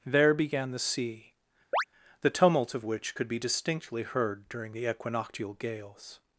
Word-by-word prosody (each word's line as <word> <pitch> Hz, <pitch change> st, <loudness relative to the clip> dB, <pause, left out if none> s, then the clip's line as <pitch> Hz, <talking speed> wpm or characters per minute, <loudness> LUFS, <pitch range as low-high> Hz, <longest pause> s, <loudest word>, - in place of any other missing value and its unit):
There 145 Hz, +3 st, +7 dB
began 145 Hz, -4 st, -1 dB
the 125 Hz, -, -6 dB
sea, 115 Hz, -3 st, -2 dB, 0.9 s
the -, -, +6 dB
tumult 150 Hz, -9 st, +5 dB
of 115 Hz, -4 st, -6 dB
which 110 Hz, 0 st, -4 dB
could -, -, -3 dB
be 115 Hz, -, -1 dB
distinctly 125 Hz, +1 st, -1 dB
heard 105 Hz, -3 st, -2 dB
during 110 Hz, -3 st, -8 dB
the 115 Hz, +2 st, -3 dB
equinoctial 115 Hz, -3 st, -4 dB
gales. 105 Hz, -2 st, -9 dB
115 Hz, 150 wpm, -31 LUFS, 110-135 Hz, 0.9 s, There